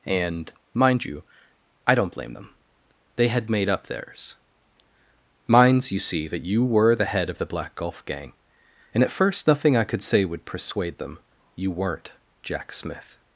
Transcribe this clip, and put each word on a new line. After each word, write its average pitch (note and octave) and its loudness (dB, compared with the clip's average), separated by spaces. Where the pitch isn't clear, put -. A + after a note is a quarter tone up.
And, E2+ -2
mind B2+ 2
you, - -10
I B2+ 6
don't G#2 0
blame A#1 -10
them; G#2 -16
they A#2+ 2
had A2+ -2
made G2+ 0
up F#2+ -2
theirs - -12
minds, B2+ 6
you G2 -2
see, - -2
that D#2 -6
you G#2+ 0
were A#2 4
the G#2 0
head F#2 -2
of F2 -10
the E2+ -2
Black D#2+ -6
Gulf - -8
gang, C#2+ -10
and A#2+ 2
at - 0
first - 0
nothing C#3+ 4
I A2 2
could - -4
say G2+ 2
would E2 -8
persuade F2+ -2
them D2 -10
you F#2+ -2
weren't F2 -4
Jack - -8
Smith. - -10